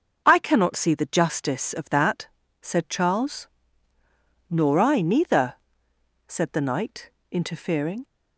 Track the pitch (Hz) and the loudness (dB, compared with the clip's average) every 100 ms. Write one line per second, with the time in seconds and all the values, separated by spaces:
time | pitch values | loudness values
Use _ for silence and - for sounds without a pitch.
0 | _ _ - 349 - 285 175 - 175 151 | _ _ 4 4 4 2 2 0 -2 0
1 | 147 - 165 - - 131 - - - 143 | 0 2 0 -2 -6 -6 -6 -8 -2 0
2 | 165 - - _ _ _ - 175 - - | 2 -2 -12 _ _ _ -4 -4 -4 -2
3 | 180 202 269 - - _ _ _ _ _ | -2 0 -4 -8 -18 _ _ _ _ _
4 | _ _ _ _ _ 165 147 147 247 285 | _ _ _ _ _ 0 2 4 2 2
5 | 160 247 359 165 127 - _ _ _ _ | 2 0 2 2 0 -6 _ _ _ _
6 | _ _ _ - 131 156 139 131 226 - | _ _ _ -6 -4 -2 -2 -2 -6 -10
7 | - _ _ 180 165 165 - 156 151 214 | -20 _ _ -6 -4 -8 -4 -2 -2 -8
8 | 277 _ _ | -14 _ _